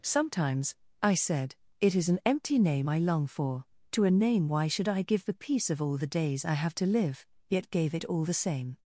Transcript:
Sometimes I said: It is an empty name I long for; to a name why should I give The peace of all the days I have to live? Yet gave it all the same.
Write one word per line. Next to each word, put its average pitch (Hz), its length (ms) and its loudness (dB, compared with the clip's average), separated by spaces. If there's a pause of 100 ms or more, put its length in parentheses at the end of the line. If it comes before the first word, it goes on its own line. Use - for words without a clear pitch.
Sometimes 151 720 -2 (280)
I 202 100 4
said: 143 420 -2 (240)
It 196 160 2
is 170 140 2
an 180 160 4
empty 285 320 0
name 147 320 2
I 151 80 0
long 165 300 0
for; 131 380 -4 (260)
to 214 120 2
a 190 80 4
name 202 360 4
why 151 200 0
should 180 220 -2
I 190 140 -2
give 208 220 0
The 208 80 -2
peace - 360 -4
of 147 120 -2
all 143 160 0
the 139 100 -4
days 143 360 -2
I 165 100 0
have 156 220 -2
to 185 100 -2
live? 190 400 0 (240)
Yet - 220 -2
gave 160 220 0
it 165 120 -4
all 165 200 -2
the 170 100 -2
same. 131 440 -4 (200)